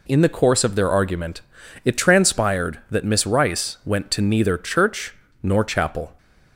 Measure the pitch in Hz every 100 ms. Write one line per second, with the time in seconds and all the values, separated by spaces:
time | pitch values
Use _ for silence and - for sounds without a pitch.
0 | - 139 165 - 131 127 120 104 92 98
1 | 95 87 82 85 _ - - - 127 -
2 | - 185 185 - 104 95 85 78 - 104
3 | 101 107 98 123 127 85 - - - 101
4 | - - 101 110 104 87 - - 208 -
5 | - - _ _ 95 101 107 - 80 82
6 | 82 - _ _ _